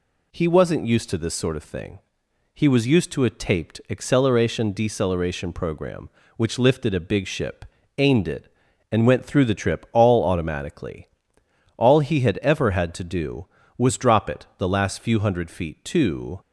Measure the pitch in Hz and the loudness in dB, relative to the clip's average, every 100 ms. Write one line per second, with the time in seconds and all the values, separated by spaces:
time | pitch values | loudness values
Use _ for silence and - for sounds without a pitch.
0 | _ _ _ - 170 175 175 147 104 113 | _ _ _ -2 4 4 4 0 2 0
1 | - 90 82 - 90 76 - 64 50 95 | 0 -6 -4 -4 -4 -6 -10 -14 -14 -18
2 | _ _ _ _ _ - 151 123 113 170 | _ _ _ _ _ -2 2 2 4 2
3 | - - 120 - - 95 73 - - - | 0 -2 -2 -2 -2 -2 -4 -16 -12 -10
4 | - 127 135 120 117 - 107 98 107 - | 0 2 2 2 0 -2 -4 -2 -6 -2
5 | 98 90 90 87 90 - 85 76 67 50 | -2 -2 -4 -4 -8 -6 -8 -6 -12 -12
6 | - _ _ - 113 - 123 127 117 92 | -18 _ _ -4 -4 2 2 2 -4 -4
7 | 82 104 95 - 71 - - _ _ - | -2 -4 -4 -8 -8 -10 -20 _ _ 0
8 | 139 123 80 67 _ _ _ _ _ 110 | 2 2 0 -8 _ _ _ _ _ 2
9 | 113 123 - 147 127 98 - 80 - 117 | 4 2 2 0 2 0 -2 -4 -2 4
10 | 117 120 85 90 80 73 71 - 60 - | 4 4 2 0 -2 -6 -8 -12 -16 -16
11 | - _ _ _ _ _ _ - 113 151 | -20 _ _ _ _ _ _ 0 4 4
12 | 135 156 123 90 135 151 123 95 87 - | 4 2 2 0 -2 2 0 0 -2 -6
13 | 87 90 73 60 - _ _ - 127 - | -6 -4 -4 -8 -14 _ _ 0 0 2
14 | 127 110 - - - _ 92 98 98 - | 4 4 2 -12 -14 _ -2 0 -2 -4
15 | - 113 107 87 85 - 80 - - 180 | -2 0 0 -2 -6 -8 -10 -10 -4 0
16 | 117 67 60 92 _ | 0 -2 -8 -12 _